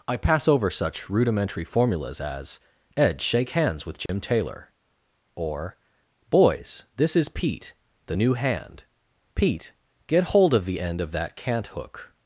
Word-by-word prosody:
I 125 - -1
pass 155 +2 +2
over 140 -11 +5
such - - -4
rudimentary 105 -4 0
formulas 90 -2 0
as 70 -1 -6 0.4
"Ed, - - +3
shake 125 +1 +1
hands 150 - 0
with - - -10
Jim 95 +2 -3
Taylor," 110 0 -3 0.6
or, 80 -3 -6 0.5
"Boys, - - +4
this 155 +5 +3
is 165 -4 +4
Pete, - - -5 0.3
the 85 - -4
new 115 +7 +3
hand; 125 0 -3 0.5
Pete, - - 0 0.3
get 175 +3 +3
hold 185 -5 +5
of 110 -6 +4
the 95 -1 -3
end 85 0 -4
of 85 -3 -5
that 85 0 -4
cant 115 -4 -3
hook." - - -12
115 Hz, 150 wpm, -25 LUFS, 90-130 Hz, 0.6 s, over